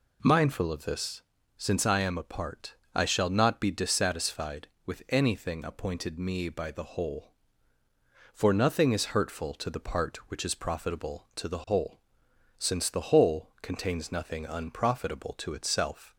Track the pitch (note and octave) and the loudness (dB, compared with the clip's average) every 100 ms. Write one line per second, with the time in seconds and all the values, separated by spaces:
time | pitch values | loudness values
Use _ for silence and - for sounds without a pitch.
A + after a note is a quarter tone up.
0 | _ _ - D#3+ D3+ - E2+ D#2 - C#2+ | _ _ 4 6 4 2 -2 -2 -4 -4
1 | - - _ _ _ _ - G2 A2 G2 | -6 -8 _ _ _ _ 0 2 4 4
2 | F#2+ F2 - - D#2+ - - - _ - | 2 -2 -6 -8 -8 -8 -18 -20 _ 0
3 | F2 - F2+ G2 A#2 A2 G#2 E2+ - - | 0 2 2 4 4 4 -2 0 -2 2
4 | F#2+ - - - D2+ D2 - _ - E2+ | 2 0 -4 -4 -8 -8 -14 _ -10 -10
5 | - C3 C#3 F#2+ - E2 C#2+ - G2 F2 | -2 2 2 0 -4 -6 -8 -6 -4 -4
6 | F2+ E2 F#2 F#2 E2+ D#2 D#2+ D#2 F2 - | -6 -4 -4 -2 -4 -6 -8 -8 -8 -4
7 | E2 C#2+ - _ _ _ _ _ _ _ | -4 -4 -12 _ _ _ _ _ _ _
8 | _ _ - - G#2 G2 C#3 - D3 G#2 | _ _ -20 4 4 6 4 4 4 4
9 | - G#2+ - - D#2 - - D#2 - F2+ | 2 0 0 -4 -8 -6 -6 -6 -4 -2
10 | D#2 - - - F2+ - - D#2+ F2 E2 | -2 -6 -12 -6 -4 -4 -4 -2 -4 -4
11 | D2+ D2 _ - E2 E2+ - G2+ - - | -6 -8 _ -8 -6 -6 2 0 0 -10
12 | _ _ _ _ _ _ - F2+ - F2+ | _ _ _ _ _ _ -2 -2 -2 -4
13 | - D#3 G2 D#2 - _ - F#2 F#2+ E2+ | 6 8 8 2 -8 _ -10 -4 -4 -4
14 | - F2 - D#2+ D#2 E2 E2 - - B2 | -4 -6 -6 -8 -6 -8 -8 0 0 0
15 | - - - - - D2 - - D2+ - | -4 -6 -10 -8 -8 -6 -2 -2 -2 -4
16 | - | -18